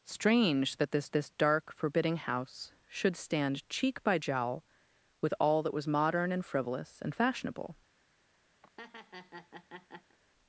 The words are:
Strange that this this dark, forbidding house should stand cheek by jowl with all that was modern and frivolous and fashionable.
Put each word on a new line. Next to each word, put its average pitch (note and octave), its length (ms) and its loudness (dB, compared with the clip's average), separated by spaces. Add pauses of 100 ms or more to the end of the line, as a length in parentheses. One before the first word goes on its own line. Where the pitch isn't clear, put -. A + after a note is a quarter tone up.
Strange F#3+ 720 4
that - 160 0
this D3 200 0
this D3 180 0
dark, D3+ 440 2
forbidding D#3+ 440 0
house - 560 -6 (140)
should - 280 0
stand C#3+ 540 -2
cheek - 340 -2
by G3 140 4
jowl C3 460 -2 (580)
with D#3+ 180 0
all D3+ 240 4
that D#3 100 -2
was D3 140 -2
modern D#3+ 440 2
and F#3 120 -2
frivolous C3 580 -4
and D3+ 140 -4
fashionable. - 600 -4 (2750)